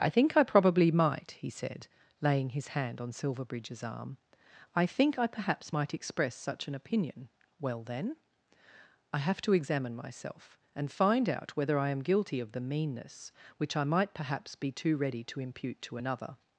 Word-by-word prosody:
"I - - +5
think 295 +7 +5
I 300 - +11
probably 185 -6 +7
might," 160 -4 +3
he - - -6
said, - - -8 0.3
laying 135 -3 +3
his 145 -1 -5
hand 130 -4 -3
on 120 0 -6
Silverbridge's 120 -3 -6
arm. 65 +2 -8 0.6
"I 175 0 +5
think 270 +10 +3
I 240 -1 +3
perhaps 210 -7 -3
might 150 +1 0
express 145 -5 -2
such - - -6
an 145 - -5
opinion." 135 - -3 0.3
"Well 125 -6 -4
then!" 180 - -5 0.9
"I 150 - -1
have 190 +7 0
to 210 - +3
examine 140 -8 +1
myself, 120 - -12 0.2
and 145 -1 -4
find 220 - +4
out - - -3
whether 145 0 +2
I 140 0 +1
am 135 -1 -2
guilty 185 -5 +2
of 120 -3 -7
the 125 - -5
meanness 145 0 -5 0.3
which 150 0 -2
I 145 -1 +2
might 190 +7 +2
perhaps 145 -3 -5
be 140 -1 -4
too 155 +4 +1
ready 135 -5 -2
to 135 - -9
impute 130 -1 -7
to 120 - -8
another. 125 +1 -5
145 Hz, 180 wpm, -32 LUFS, 130-175 Hz, 0.9 s, I